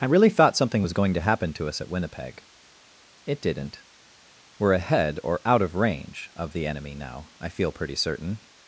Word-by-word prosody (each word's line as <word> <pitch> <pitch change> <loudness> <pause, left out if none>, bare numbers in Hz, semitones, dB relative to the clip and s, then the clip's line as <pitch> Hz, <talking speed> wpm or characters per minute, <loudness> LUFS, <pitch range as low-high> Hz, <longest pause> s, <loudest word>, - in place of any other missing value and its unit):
I - - +1
really 185 +11 +7
thought 160 -7 +6
something 120 -5 +2
was 90 -4 -1
going 100 0 +2
to 85 - -1
happen 95 -6 +1
to 80 - -5
us 75 - -5
at - - -10
Winnipeg. 90 -3 -7 0.8
It - - -3
didn't. 70 +1 -5 0.8
We're 100 -2 +4
ahead 80 -4 +1
or 90 - -1
out 120 -1 +5
of 90 -4 -1
range 100 -8 -2
of 85 -3 -7
the 80 -3 -4
enemy 70 -1 -7
now, 70 -3 -13
I - - -7
feel - - -2
pretty - - -7
certain. 95 +7 -2
90 Hz, 195 wpm, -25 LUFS, 75-110 Hz, 0.8 s, really